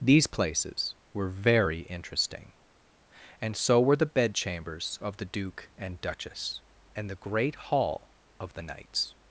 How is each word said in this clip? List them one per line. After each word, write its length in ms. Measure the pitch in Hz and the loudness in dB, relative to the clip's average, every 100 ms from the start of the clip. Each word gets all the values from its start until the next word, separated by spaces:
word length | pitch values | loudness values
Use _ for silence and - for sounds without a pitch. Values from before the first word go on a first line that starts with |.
These 220 | 120 151 | 8 6
places 680 | - - 87 - 78 - - - _ | 6 0 0 0 -4 -6 -8 -10 _
were 160 | 101 95 | -4 -4
very 520 | 95 113 117 92 82 | 2 4 6 4 0
interesting, 720 | - 87 - - - 90 - - _ _ _ _ _ - - - | -8 -10 -6 -4 -4 -6 -16 -20 _ _ _ _ _ -20 -20 -8
and 160 | 110 | -6
so 240 | 104 - 120 | -2 4 6
were 160 | 127 | 6
the 160 | 143 156 | 4 4
bedchambers 840 | 131 117 98 98 87 80 80 - - | 2 2 0 -4 -6 -6 -8 -8 -6
of 180 | 104 98 | -8 -6
the 80 | |
duke 440 | 92 101 95 - - - | -6 -4 -6 -8 -18 -12
and 240 | 98 90 | -10 -6
duchess, 600 | 90 - - - - - - - - | -6 -6 -12 -10 -10 -10 -16 -20 -12
and 140 | - 104 | -10 -8
the 60 | |
great 400 | 98 101 107 139 | -8 -2 0 0
Hall 580 | - - 143 92 - - _ _ _ | -2 0 2 2 -2 -10 _ _ _
of 140 | 90 | -10
the 100 | - | -10
Knights. 520 | 82 71 - - - - _ | -10 -12 -8 -6 -6 -10 _